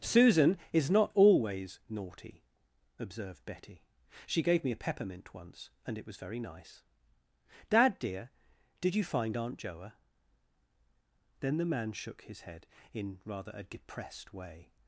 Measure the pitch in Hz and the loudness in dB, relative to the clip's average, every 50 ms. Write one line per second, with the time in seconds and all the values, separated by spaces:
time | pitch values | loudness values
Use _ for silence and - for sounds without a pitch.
0 | - - - 233 247 247 180 160 139 156 196 - - - - 165 143 139 190 214 | -8 4 6 8 8 10 8 8 6 6 4 2 -6 0 0 0 2 4 4 4
1 | 208 - _ 202 196 208 196 147 113 104 98 95 95 90 - - _ - 110 107 | 2 4 _ 8 8 8 8 6 4 0 -4 -4 -6 -8 -10 -18 _ -8 -6 -6
2 | 98 90 - - - - - 87 _ _ _ _ _ _ _ _ _ _ _ - | -6 -8 -10 -14 -16 -16 -18 -18 _ _ _ _ _ _ _ _ _ _ _ -10
3 | 120 98 90 117 101 95 90 - _ - 90 - - - 92 - _ _ _ _ | -10 -8 -8 -10 -10 -10 -10 -12 _ -12 -12 -12 -14 -18 -20 -20 _ _ _ _
4 | _ _ - - - - - 170 143 170 175 165 - 131 113 - - 175 156 - | _ _ -20 -20 -10 -2 -2 0 2 2 2 2 0 -2 -4 -2 -4 -6 -4 -4
5 | 110 95 90 90 - - - - 85 87 85 - - - _ _ _ - 110 110 | -6 -8 -8 -10 -14 -14 -16 -14 -14 -14 -16 -18 -20 -20 _ _ _ -8 -8 -8
6 | - 113 98 - 95 92 110 123 117 90 80 82 82 - - - _ _ _ _ | -8 -10 -12 -12 -10 -8 -6 -6 -8 -8 -10 -14 -18 -20 -20 -20 _ _ _ _
7 | _ _ _ _ _ _ _ _ _ _ - - - _ 208 220 254 254 180 _ | _ _ _ _ _ _ _ _ _ _ -20 -20 -2 _ 4 6 6 4 2 _
8 | - 104 92 92 113 - _ _ _ _ _ _ _ _ _ _ - 185 175 214 | -6 -6 -6 -6 -10 -12 _ _ _ _ _ _ _ _ _ _ -2 0 0 0
9 | 190 - - 127 110 110 107 117 117 120 123 - - 98 82 82 90 110 - _ | -2 0 0 0 0 0 -2 -4 -4 -6 -6 -8 -8 -10 -8 -10 -14 -14 -16 _
10 | _ _ _ _ _ _ _ _ _ _ _ _ _ _ _ _ _ _ _ _ | _ _ _ _ _ _ _ _ _ _ _ _ _ _ _ _ _ _ _ _
11 | _ _ _ _ _ _ _ _ - 135 147 160 170 170 156 120 113 110 107 - | _ _ _ _ _ _ _ _ -2 -2 0 0 0 0 -2 -2 -2 -4 -6 -8
12 | - 113 - - - - 104 - - 92 85 80 - _ _ - - - - 113 | -10 -12 -12 -14 -16 -16 -16 -14 -12 -14 -14 -14 -16 _ _ -20 -20 -10 -8 -6
13 | 101 101 95 92 _ 107 104 98 92 107 - 101 98 - - 117 _ - - - | -6 -6 -8 -10 _ -8 -8 -8 -8 -10 -12 -12 -12 -12 -14 -16 _ -14 -12 -12
14 | 104 - - - - - - 95 92 87 80 82 85 _ _ _ _ | -12 -12 -14 -16 -16 -14 -12 -12 -12 -12 -14 -18 -20 _ _ _ _